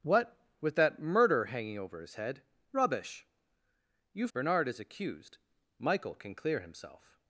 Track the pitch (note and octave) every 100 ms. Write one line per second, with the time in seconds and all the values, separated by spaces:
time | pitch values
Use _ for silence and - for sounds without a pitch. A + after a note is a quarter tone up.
0 | D3+ G#3 A#3 - _ _ D#3 D3+ D#3 -
1 | D#3 G3+ A#3 C3+ G#2 B2 G#2+ G#2 F#2+ E2+
2 | E2 - A2 C#3+ _ _ _ C4+ B3+ A#2+
3 | - - _ _ _ _ _ _ _ _
4 | _ F#3+ A#3 B2 D3 F3+ C3 A2 G#2 -
5 | F#3 D2+ - - _ _ _ _ C3+ G3
6 | G2 - G2+ F#2+ D#3 C#3+ E2+ - D#2 C#2
7 | _ _